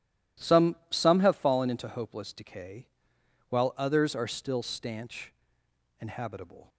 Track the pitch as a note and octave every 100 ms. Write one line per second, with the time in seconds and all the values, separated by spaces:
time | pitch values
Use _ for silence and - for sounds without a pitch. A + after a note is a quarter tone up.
0 | _ _ _ _ - E3 E3+ E3+ _ -
1 | E3 F#3 G3 D#3+ C#3+ C3 B2+ A#2+ A2+ -
2 | A2 G#2+ G2+ - G#2 G2+ F2+ G#2 - _
3 | _ _ _ _ _ B2 B2+ - C#3 D3+
4 | D3+ A#2 A#2 - - B2+ - - B2 A2
5 | A#2+ - - _ _ _ _ _ _ _
6 | A2 - A#2 G2 F2+ - D#2+